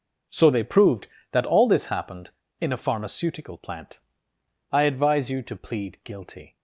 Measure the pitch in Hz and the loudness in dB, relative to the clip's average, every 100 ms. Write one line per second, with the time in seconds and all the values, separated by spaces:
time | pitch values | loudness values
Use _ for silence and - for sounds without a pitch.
0 | _ _ _ - 160 123 110 196 202 117 | _ _ _ 4 4 4 2 4 4 4
1 | - _ _ 127 - 180 240 180 - 95 | -6 _ _ -2 2 2 4 2 0 -6
2 | - 90 - _ _ _ 151 127 - 110 | -6 -14 -14 _ _ _ -4 -2 -2 -2
3 | 104 - 170 - - 87 - 82 - - | -4 -2 -4 -4 -14 -14 -10 -10 -12 -20
4 | _ _ _ _ _ _ _ 143 147 131 | _ _ _ _ _ _ _ 0 0 2
5 | 147 147 127 135 120 104 - 110 98 - | 2 2 0 -6 -6 -12 -6 -6 -6 -10
6 | - 101 90 92 - _ | -14 -14 -12 -16 -18 _